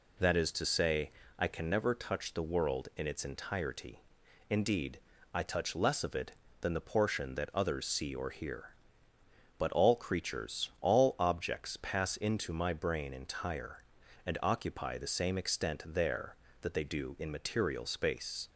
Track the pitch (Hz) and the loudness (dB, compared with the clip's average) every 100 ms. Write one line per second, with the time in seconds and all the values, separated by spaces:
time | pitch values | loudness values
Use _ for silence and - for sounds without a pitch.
0 | _ - 90 87 82 - 78 - 85 78 | _ 2 4 4 2 -2 -2 2 4 2
1 | 73 - - - 90 - 82 101 120 120 | -2 -10 -20 -4 -2 0 0 2 2 -2
2 | - 95 - - 80 87 78 65 - - | -2 -4 -2 -4 0 2 2 0 -4 -4
3 | 76 71 71 67 - 98 73 - 64 - | -4 -4 -6 -8 -4 -2 -2 -6 -12 -16
4 | - - - - - 107 107 95 67 - | -20 -20 -20 -20 0 0 2 0 0 -8
5 | - - - 87 85 87 - - 110 151 | -20 -20 -4 -4 0 -2 -2 0 0 2
6 | 78 67 65 - - - 90 80 - 110 | -2 -4 -6 -12 -20 -4 -2 -2 0 2
7 | 107 - 69 65 73 95 90 69 - - | 4 2 -2 -4 -2 0 0 0 -2 -2
8 | 73 65 65 - 71 60 - - - _ | -2 -4 -6 -6 -6 -6 -12 -20 -20 _
9 | - _ - - - _ 80 - 101 120 | -20 _ -20 -20 -20 _ 0 6 6 6
10 | - 87 - 57 55 - - - - 113 | 2 -2 -2 -6 -6 -6 -8 0 4 6
11 | 131 - 87 82 - - - - - 98 | 6 4 2 2 -2 -6 -6 -8 -4 -2
12 | 92 - 107 107 - 82 87 80 87 80 | -2 0 0 0 -2 -2 -2 0 0 0
13 | 71 65 69 - 87 76 58 - _ - | -4 -8 -8 -6 -4 -4 -6 -14 _ -20
14 | - - - 85 92 - - - 67 62 | -20 -8 0 2 4 2 0 -2 -4 -4
15 | 69 - 90 95 - - 87 76 80 80 | -4 0 2 2 0 0 0 0 -2 2
16 | 82 60 - - - - 87 87 71 78 | 2 0 -6 -14 -20 -6 -2 0 0 -2
17 | 65 71 80 73 - 117 90 62 60 - | -2 -6 -6 -6 -2 0 2 0 -6 0
18 | 80 60 - - - | 0 0 -8 -8 -10